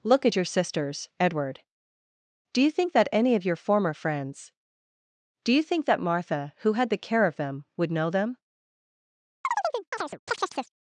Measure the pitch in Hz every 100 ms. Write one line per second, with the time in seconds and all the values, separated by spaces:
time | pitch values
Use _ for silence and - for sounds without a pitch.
0 | 220 269 254 190 175 190 175 165 143 143
1 | - _ 180 160 139 131 _ _ _ _
2 | _ _ _ _ _ 247 285 330 359 254
3 | 208 208 254 226 180 165 - 208 185 151
4 | 165 147 135 - - _ _ _ _ _
5 | _ _ _ _ - 269 311 339 277 196
6 | 175 170 175 151 143 _ 214 214 247 202
7 | - 226 190 - 143 139 - - 165 165
8 | 165 190 220 254 _ _ _ _ _ _
9 | _ _ _ _ 1077 906 698 480 - 453
10 | 320 - - 453 - - 240 _ _